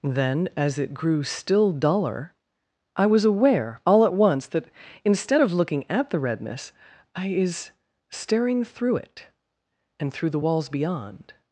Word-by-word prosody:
Then, 140 +5 -1
as 145 -1 -1
it 140 0 -4
grew 160 0 -1
still 200 +8 +1
duller, 150 - -1 0.6
I 195 - +3
was 215 +1 +4
aware, 210 - +3
all 205 +5 +7
at 205 - +1
once, 185 -10 +3
that, 160 +3 -3 0.4
instead 210 +9 +3
of 260 -12 +3
looking 165 -6 -1
at 275 +2 -1
the 170 - -1
redness, 120 -5 -6 0.4
I 185 +1 -5
is 185 -2 -2 0.4
staring 245 +2 -1
through 240 +1 -2
it, - - -15 0.7
and 140 -3 -4
through 160 +3 -3
the 150 - -2
walls 160 0 -1
beyond. 145 - -6
170 Hz, 150 wpm, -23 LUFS, 145-210 Hz, 0.7 s, all